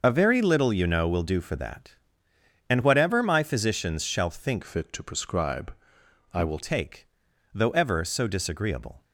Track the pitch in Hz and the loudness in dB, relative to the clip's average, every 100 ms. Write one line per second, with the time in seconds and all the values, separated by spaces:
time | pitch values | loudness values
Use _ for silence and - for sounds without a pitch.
0 | - 127 208 247 208 156 131 101 87 85 | 4 4 4 4 4 4 4 2 2 2
1 | 82 87 82 92 - 69 57 - - _ | 2 0 0 -2 -2 -8 -8 -10 -20 _
2 | _ _ _ _ _ _ _ 123 135 139 | _ _ _ _ _ _ _ 2 4 4
3 | 170 233 226 160 151 120 110 104 87 80 | 4 2 2 0 0 0 0 -2 -4 -4
4 | - - 87 - - 113 - 82 78 - | -4 -2 -2 -2 -4 -4 -4 -6 -6 -12
5 | - - - 90 76 65 73 - _ _ | -8 -8 -4 -2 -2 -4 -8 -14 _ _
6 | _ _ _ 90 82 78 - 143 73 - | _ _ _ -2 -2 -2 -4 -4 -4 -14
7 | _ _ _ _ _ 101 113 165 147 82 | _ _ _ _ _ 0 2 2 2 0
8 | 85 - 117 95 - 82 107 65 53 - | 0 -2 -2 -2 -4 -4 -4 -4 -8 -18
9 | _ | _